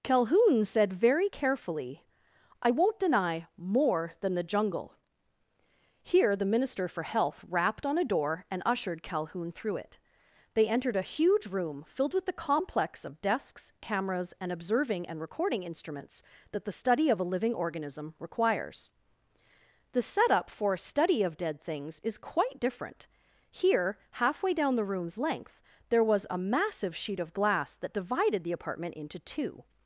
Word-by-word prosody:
Calhoun 260 - +6
said 210 0 +3
very 255 - +4
carefully: 175 - -3 0.6
"I 240 - +5
won't 380 - +3
deny 175 - +2
more 180 - +1
than 195 -2 0
the 175 -1 0
jungle." 205 +4 -1 1.1
Here 355 - +5
the 200 0 -2
Minister 225 -2 +1
for 165 -1 -6
Health 225 +6 -1
rapped 180 +9 +1
on 285 +4 +1
a - - +4
door 160 - -1
and 185 -2 -5
ushered 205 -9 0
Calhoun 170 +1 -5
through 210 +5 -4
it. - - -14 0.6
They 220 -1 +6
entered 240 +1 0
a 190 - +1
huge 365 - +3
room 165 -7 -5
filled 275 +5 -1
with 380 0 0
the 370 - -2
complex 320 +2 0
of 145 +3 -12
desks, 205 +7 -1
cameras, 190 -3 -2
and 180 -1 -4
observing 185 - -1
and 165 -2 -8
recording 235 - -2
instruments 160 -4 -7 0.3
that 205 0 -5
the 205 - -4
study 255 - +3
of 225 - +4
a - - +1
living 185 +6 0
organism 155 - -5
requires. 225 +7 -1 1.0
The 250 - +3
setup 435 - +4
for 205 -2 0
a 185 - -3
study 320 - +3
of 175 -6 -1
dead 160 -4 -4
things 155 -1 -7
is 225 0 -2
quite 385 +9 -1
different. 245 0 -5 0.4
Here, 205 - +2
halfway 295 +10 +1
down 285 -6 +2
the 225 - +2
room's 185 -3 -4
length, 310 +7 -4 0.3
there 230 -1 +6
was 215 -3 +3
a 180 - -2
massive 205 - 0
sheet 195 +2 -2
of 165 -1 -5
glass 205 -2 +1
that - - -8
divided 205 -1 +1
the 170 0 -3
apartment 170 0 -6
into 155 +3 -9
two. 295 - -5
205 Hz, 160 wpm, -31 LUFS, 170-255 Hz, 1.1 s, Calhoun